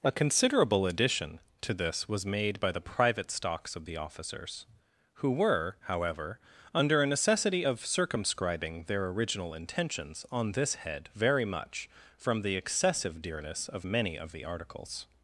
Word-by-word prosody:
A 135 - +5
considerable 145 - +5
addition 90 -2 +1 0.2
to - - -2
this 80 - -2
was 105 -2 -2
made 105 0 0
by 95 - +2
the 85 - -5
private 115 +8 +2
stocks - - -3
of 85 -3 -11
the 80 -1 -8
officers, 75 -1 -8 0.6
who 140 - +2
were, 125 - +2
however, 85 -3 -3 0.3
under 145 +1 +5
a - - +4
necessity 205 +6 +4
of 130 -5 0
circumscribing 90 - 0
their 100 +1 -1
original 90 -4 -2
intentions 85 - -4
on 120 -4 -1
this - - +1
head - - -8
very 120 +3 +4
much, 95 -5 -6 0.3
from 115 -4 -1
the 100 -2 +1
excessive 100 - +1
dearness 80 -2 -6
of 95 -2 -8
many 95 -5 0
of 80 +1 -11
the 80 - -10
articles. 85 +1 -9
100 Hz, 155 wpm, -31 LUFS, 85-125 Hz, 0.6 s, A